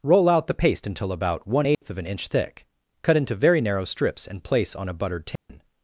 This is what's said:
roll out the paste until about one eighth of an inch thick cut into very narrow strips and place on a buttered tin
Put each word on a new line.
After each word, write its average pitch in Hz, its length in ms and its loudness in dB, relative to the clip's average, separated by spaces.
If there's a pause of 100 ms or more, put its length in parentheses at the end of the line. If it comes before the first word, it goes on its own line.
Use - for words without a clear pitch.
roll 175 240 6
out 170 200 2
the - 80 -2
paste 120 320 0
until 95 240 -4
about 87 340 -2
one 143 220 0
eighth 147 240 0
of 90 80 -6
an 85 80 -6
inch 95 220 -6
thick - 380 -4 (360)
cut 156 160 4
into 123 180 0
very 156 240 4
narrow 101 240 0
strips - 440 -4
and 95 160 -12
place 120 300 0
on 95 140 -6
a 90 60 -6
buttered 87 320 -4
tin - 360 -12 (220)